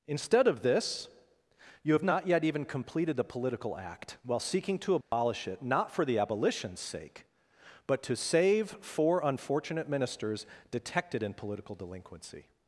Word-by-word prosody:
Instead 190 - +4
of - - +4
this, - - +1 0.7
you 155 0 +4
have 155 - +5
not 185 0 +2
yet 170 -2 +4
even 150 -2 0
completed 155 +4 -2
the 125 - +1
political 125 -2 -4
act, - - -12
while 120 -1 -1
seeking 185 +4 -1
to 190 -1 +2
abolish 120 - -1
it 95 +7 -8
not 200 +12 +1
for 175 - +1
the 120 -6 +1
abolition's 105 - 0
sake, - - -10 0.6
but - - +1
to - - -1
save 200 +5 +4
four 175 -2 +2
unfortunate 145 +3 -1
Ministers 115 -6 -2 0.3
detected 175 +3 -2
in 100 -2 -3
political 105 0 -9
delinquency. 95 -2 -14
150 Hz, 150 wpm, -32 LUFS, 120-180 Hz, 0.7 s, have